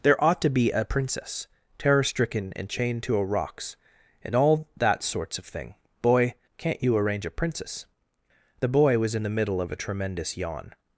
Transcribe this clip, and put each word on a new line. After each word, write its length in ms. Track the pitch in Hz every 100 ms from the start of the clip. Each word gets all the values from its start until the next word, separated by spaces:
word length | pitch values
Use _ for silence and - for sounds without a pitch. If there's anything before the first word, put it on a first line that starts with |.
"There 180 | - -
ought 180 | 156 180
to 80 | 156
be 220 | 131 117
a 140 | -
Princess. 640 | 107 139 131 - - - - _ _ -
Terror 260 | 143 139
stricken 500 | 135 - 117 110 95
and 140 | - 98
chained 340 | - 123 120
to 140 | - 107
a 80 |
rocks, 500 | 98 101 76 - - - _ _ _ _
and 120 | -
all 340 | 117 143 156 156 -
that 260 | 113 -
sorts 360 | - 95 82 -
of 60 |
thing. 300 | - - 62 - _ _
Boy, 340 | 120 123 120 - _ -
can't 260 | 165 -
you 120 | 131 110
arrange 280 | 104 104
a 60 | 87
Princess?" 540 | - 165 - - - - _ _ _ _ _ _ _
The 80 | 123
Boy 300 | 139 147 117
was 160 | 110
in 80 | 110
the 60 | 107
middle 320 | 107 101 92
of 100 | 90
a 60 | 87
tremendous 600 | - 98 95 90 80 -
yawn. 360 | 85 73 - - _